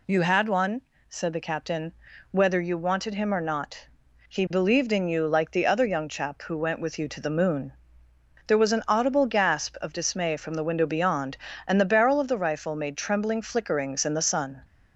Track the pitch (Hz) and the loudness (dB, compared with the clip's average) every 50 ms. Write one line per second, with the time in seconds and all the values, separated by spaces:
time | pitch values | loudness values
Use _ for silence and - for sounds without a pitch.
0 | _ - 196 185 165 170 185 196 220 220 196 185 185 190 220 262 _ _ _ _ | _ 2 2 2 4 4 4 4 4 2 2 2 2 0 -2 -6 _ _ _ _
1 | _ _ - - - 170 160 165 - - 156 151 _ - 170 160 156 170 - - | _ _ -8 -4 -4 -4 -4 -4 -4 -4 -6 -6 _ -4 -4 -4 -4 -8 -10 -14
2 | - - - - - _ - 190 196 190 185 180 175 175 175 170 165 180 190 190 | -20 -20 -20 -20 -16 _ 2 4 4 4 4 0 0 0 -4 -2 0 0 -2 0
3 | - 220 202 196 214 208 202 180 165 160 156 147 143 - - - - - - _ | -2 -4 -4 -2 -2 0 0 0 0 -2 -2 -2 -4 -8 -12 -20 -20 -20 -20 _
4 | _ _ _ _ _ _ - - 190 175 - 185 185 190 233 277 269 226 214 196 | _ _ _ _ _ _ -2 -2 -2 0 2 2 4 4 4 4 2 2 0 0
5 | 185 170 165 160 160 156 156 156 160 - - 180 - 120 196 220 262 214 180 156 | 0 0 0 0 0 2 2 0 0 0 -2 0 2 2 2 2 2 0 0 -2
6 | 156 147 - - 147 143 143 _ - - 170 151 156 160 165 - 165 160 - - | -4 -6 -6 -6 -6 -6 -6 _ -10 -8 -4 -2 -2 -2 -2 -2 -6 -6 -4 -4
7 | 156 139 - - - 151 151 160 185 185 156 139 131 135 - - _ _ _ - | -6 -6 -6 -6 -4 -2 0 2 2 2 0 -2 -4 -8 -14 -18 _ _ _ -20
8 | - _ _ _ _ _ _ - _ - 214 214 220 208 226 226 - - 214 220 | -20 _ _ _ _ _ _ -20 _ 2 4 4 4 4 2 -2 0 0 0 2
9 | 240 269 254 285 277 233 220 208 190 175 156 151 - - - - - 160 - 175 | 2 2 4 4 2 4 4 2 4 4 2 0 -2 -10 -8 -8 -10 -6 -6 -4
10 | 156 - - 185 175 165 156 147 - 156 160 160 156 165 165 165 165 147 160 156 | -4 -4 -2 -2 -2 -2 -2 -4 -6 -6 -4 -4 -2 -2 0 0 0 0 2 0
11 | 175 185 165 143 139 135 139 - - - - - - - 190 202 196 185 220 220 | 2 2 0 0 -2 -6 -8 -12 -14 -16 -16 -12 -2 0 2 2 4 4 4 4
12 | 226 254 285 294 285 247 262 202 180 160 156 151 - 160 151 151 147 147 143 - | 6 6 4 2 0 0 -2 0 0 -2 -2 -2 -4 -6 -4 -4 -4 -6 -6 -8
13 | - - 208 208 208 220 226 226 214 - - 240 220 - 165 147 135 135 135 - | -2 -2 0 0 0 0 -2 -4 -4 -4 -4 -4 -2 0 -2 -2 -2 -2 -4 -4
14 | - 151 151 156 160 - - 160 139 135 139 131 - _ _ _ _ _ _ | -2 -2 0 0 0 0 0 -2 -4 -4 -8 -14 -20 _ _ _ _ _ _